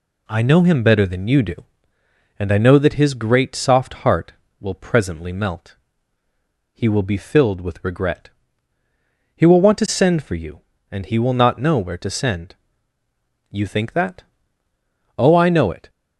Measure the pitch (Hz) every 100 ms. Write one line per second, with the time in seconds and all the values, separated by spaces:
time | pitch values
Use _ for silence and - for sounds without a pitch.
0 | _ _ _ 113 120 165 175 147 110 104
1 | 95 92 101 143 92 87 - _ _ _
2 | _ _ _ _ 101 101 120 143 147 143
3 | 147 127 110 127 135 - - 127 - -
4 | 131 87 - _ _ _ 98 92 - 123
5 | 92 80 87 92 107 85 _ _ _ _
6 | _ _ _ _ _ _ _ _ 117 104
7 | 98 101 - 151 120 92 90 - 95 87
8 | 92 78 - _ _ _ _ _ _ _
9 | _ _ _ _ 165 180 196 208 208 -
10 | 185 170 - 85 80 73 _ _ _ 101
11 | 95 113 123 127 123 - 143 143 90 87
12 | 98 - 131 90 85 - _ _ _ _
13 | _ _ _ _ _ 101 101 107 113 170
14 | 185 - _ _ _ _ _ _ _ _
15 | _ - 127 170 175 165 107 - - _
16 | _